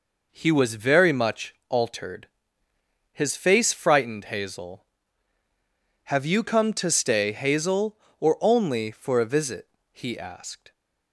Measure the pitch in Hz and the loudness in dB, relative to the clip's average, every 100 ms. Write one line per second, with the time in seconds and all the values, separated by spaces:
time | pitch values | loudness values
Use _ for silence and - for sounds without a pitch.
0 | _ _ _ - 160 151 123 113 120 156 | _ _ _ -2 2 4 2 0 2 6
1 | 180 135 113 - - _ _ 123 117 - | 4 2 -2 -2 -14 _ _ -2 -2 -6
2 | 92 92 - _ _ _ _ _ _ _ | -12 -14 -18 _ _ _ _ _ _ _
3 | _ - 143 - 180 214 226 - 170 147 | _ -4 -4 0 2 4 2 0 4 4
4 | 117 107 - 107 98 98 90 95 _ _ | 2 -10 -8 -8 -8 -10 -14 -16 _ _
5 | _ _ _ _ _ _ _ _ _ _ | _ _ _ _ _ _ _ _ _ _
6 | - 139 143 202 - 226 220 208 175 - | -4 -4 0 -2 2 0 0 -2 -2 -2
7 | - 107 104 107 139 151 170 190 214 _ | 2 0 0 -2 -2 -2 0 -2 -4 _
8 | _ _ 151 - 202 240 185 120 110 - | _ _ 0 2 2 2 2 -2 -4 -8
9 | - 123 113 147 143 104 - _ _ - | 0 0 2 0 -2 -10 -12 _ _ -10
10 | 127 110 90 87 - - - _ _ _ | -8 -8 -10 -14 -16 -18 -20 _ _ _
11 | _ | _